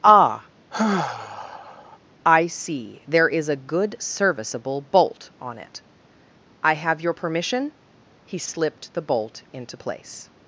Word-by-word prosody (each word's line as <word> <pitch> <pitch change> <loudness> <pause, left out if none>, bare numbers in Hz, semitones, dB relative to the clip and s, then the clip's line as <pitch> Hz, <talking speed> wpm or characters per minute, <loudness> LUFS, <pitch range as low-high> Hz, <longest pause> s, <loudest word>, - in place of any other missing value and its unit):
"Ah, 210 -1 +8 1.8
I 165 0 +7
see 145 -9 -8
there 165 +2 +5
is 155 -1 -2
a 145 - 0
good 165 +10 -2
serviceable 135 - -2
bolt 140 -1 +2
on - - -11
it. - - -15 0.8
I 155 0 +5
have 160 +1 -2
your 170 -1 0
permission?" 175 - -3 0.5
he 185 - -9
slipped 160 -2 -5
the 170 - -4
bolt 110 -8 -4
into 125 -2 -13
place. - - -11
160 Hz, 120 wpm, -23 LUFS, 140-175 Hz, 1.8 s, Ah